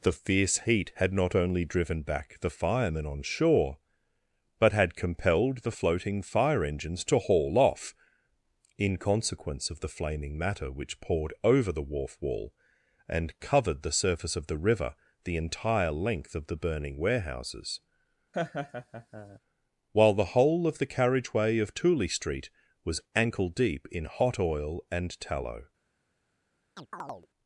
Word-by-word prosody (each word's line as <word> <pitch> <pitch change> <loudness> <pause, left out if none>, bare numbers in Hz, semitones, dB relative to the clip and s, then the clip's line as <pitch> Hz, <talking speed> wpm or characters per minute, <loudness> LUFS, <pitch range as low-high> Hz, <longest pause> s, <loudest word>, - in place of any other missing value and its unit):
The - - +4
fierce 95 -1 +2
heat 115 -5 +2
had 95 0 +1
not 90 -2 +1
only 90 0 +2
driven 80 -1 -2
back 75 - -6
the - - -1
firemen 80 -1 -1
on 70 -1 -7
shore, 80 - +3 0.8
but 110 -2 +6
had 95 -5 +3
compelled 90 - +1
the 115 -1 -4
floating 100 0 -1
fire - - +2
engines 75 +4 -4
to - - +4
haul 70 - +2
off, - - +4 0.8
in 100 -2 +1
consequence 105 +4 -1
of - - -11
the - - -6
flaming 75 -1 -6
matter 85 -6 -3
which 70 +2 -9
poured 80 -2 -2
over 135 -2 +5
the 75 -1 -5
wharf 70 -2 -6
wall - - -5 0.5
and 80 -1 -4
covered - - +2
the - - -4
surface 85 -2 +1
of 85 -4 -6
the 80 - -3
river 110 +8 +1 0.3
the 85 -2 -3
entire 85 +3 0
length 90 - -3
of 80 -3 -7
the 85 - -5
burning 75 -4 -5
warehouses; 75 - -3 2.1
while 110 -1 +8
the 100 -3 0
whole 160 - +5
of 155 0 -2
the 140 - +1
carriageway 125 -4 +2
of 105 -1 -1
Tooley 175 - +2
Street 65 -4 -3 0.3
was 80 -2 -2 0.2
ankle 110 -4 +2
deep 110 +7 -1
in 85 - -6
hot 125 +10 0
oil 75 +1 -2
and 90 -1 -4
tallow. - - -7
90 Hz, 140 wpm, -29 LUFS, 80-110 Hz, 2.1 s, while